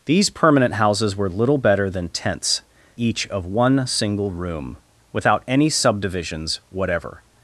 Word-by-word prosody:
These 180 +7 +4
permanent 135 -8 +4
houses 105 -1 +1
were 100 -1 -2
little 120 +11 +1
better 100 -5 +3
than 90 -2 -7
tents. - - -1 0.4
Each 115 -2 -1
of 95 -3 -6
one 125 +6 +2
single 105 -4 -1
room 85 -8 -8 0.4
without 105 - +2
any 145 +5 +3
subdivisions 85 - -1
whatever. - - -5
105 Hz, 135 wpm, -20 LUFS, 90-125 Hz, 0.4 s, These